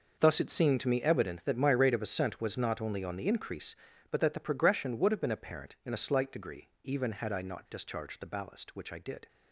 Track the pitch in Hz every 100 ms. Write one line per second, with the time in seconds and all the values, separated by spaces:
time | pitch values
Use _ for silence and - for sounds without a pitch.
0 | _ _ 156 - 147 - 156 131 127 120
1 | 143 160 107 87 - 123 143 123 131 113
2 | 104 - 131 - 110 127 120 113 110 101
3 | 92 90 139 226 - 76 - - - -
4 | _ 151 156 - - 135 170 208 131 117
5 | 190 208 131 110 - 78 67 - 123 117
6 | - 135 135 107 90 69 - _ 127 139
7 | 123 101 110 98 92 90 - 98 - 80
8 | 78 - 85 101 98 - - 101 - 85
9 | 87 - - _ _